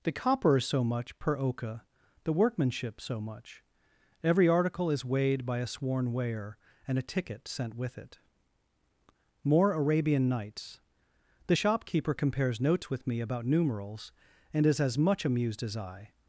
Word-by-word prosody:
The 165 Hz, -, 0 dB
copper 175 Hz, -, +4 dB
is 125 Hz, -, 0 dB
so 135 Hz, -2 st, +1 dB
much 120 Hz, +1 st, -3 dB
per 150 Hz, -2 st, 0 dB
oka, 125 Hz, -4 st, -4 dB, 0.4 s
the 160 Hz, -, 0 dB
workmanship 140 Hz, -, +1 dB
so 120 Hz, -4 st, -6 dB
much; 110 Hz, 0 st, -12 dB, 0.6 s
every 170 Hz, +2 st, +6 dB
article 175 Hz, 0 st, +2 dB
is 140 Hz, -4 st, -1 dB
weighed 135 Hz, 0 st, +1 dB
by 125 Hz, -1 st, -2 dB
a 125 Hz, -, -3 dB
sworn 130 Hz, 0 st, -2 dB
weigher 115 Hz, -4 st, -4 dB, 0.3 s
and 130 Hz, 0 st, 0 dB
a -, -, +1 dB
ticket 130 Hz, -, -6 dB
sent 115 Hz, -4 st, -6 dB
with 125 Hz, 0 st, -6 dB
it. -, -, -16 dB, 1.2 s
More 170 Hz, +8 st, +5 dB
Arabian 150 Hz, -4 st, +2 dB
Nights. 110 Hz, -4 st, -5 dB, 0.7 s
The 175 Hz, -, +5 dB
shopkeeper 175 Hz, -5 st, +1 dB
compares 135 Hz, -5 st, -1 dB
notes 160 Hz, +8 st, +1 dB
with 130 Hz, -1 st, -6 dB
me 120 Hz, -2 st, -1 dB
about 120 Hz, +1 st, -5 dB
numerals, 115 Hz, -9 st, -1 dB, 0.4 s
and 150 Hz, 0 st, +3 dB
is 150 Hz, -1 st, +4 dB
as 135 Hz, -3 st, +1 dB
much 185 Hz, +6 st, +3 dB
amused 120 Hz, -5 st, -1 dB
as 115 Hz, -1 st, -5 dB
I. 95 Hz, 0 st, -11 dB
130 Hz, 160 wpm, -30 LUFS, 120-155 Hz, 1.2 s, every